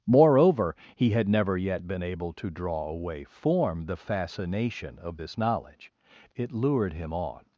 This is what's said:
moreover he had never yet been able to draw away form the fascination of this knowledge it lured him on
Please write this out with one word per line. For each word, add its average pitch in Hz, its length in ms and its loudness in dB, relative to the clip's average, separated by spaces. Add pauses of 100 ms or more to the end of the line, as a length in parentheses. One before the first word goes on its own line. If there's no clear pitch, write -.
moreover 135 680 6 (200)
he 120 160 4
had 107 160 2
never 101 300 2
yet 92 300 -2
been 92 160 -4
able 87 300 -4
to - 160 -8
draw 82 380 -6
away 80 360 -8
form 113 640 -2
the 87 120 -6
fascination 95 1000 -6
of 87 200 -10
this 80 200 -10
knowledge 110 540 -4 (440)
it 120 160 -6
lured 117 420 0
him 78 200 -8
on 78 300 -6 (160)